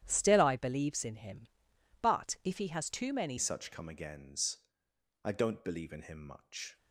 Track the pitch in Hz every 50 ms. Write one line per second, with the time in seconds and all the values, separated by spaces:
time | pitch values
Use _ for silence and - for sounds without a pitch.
0 | - - - - - 202 208 202 160 139 131 123 - 127 127 139 143 147 147 -
1 | - 117 110 107 110 101 92 - 113 _ _ _ _ _ _ _ _ _ - _
2 | - 233 196 - - - - _ _ 180 185 - 208 175 160 165 147 - - -
3 | 247 262 277 262 190 147 127 120 - - 80 - - - - - 82 82 80 78
4 | 80 76 76 71 69 67 69 - - - - _ _ _ _ _ _ _ _ _
5 | _ _ _ _ _ 104 101 - 117 113 107 - - 95 85 85 82 76 76 76
6 | - - 80 78 73 69 69 - _ _ - - - - - _ _ _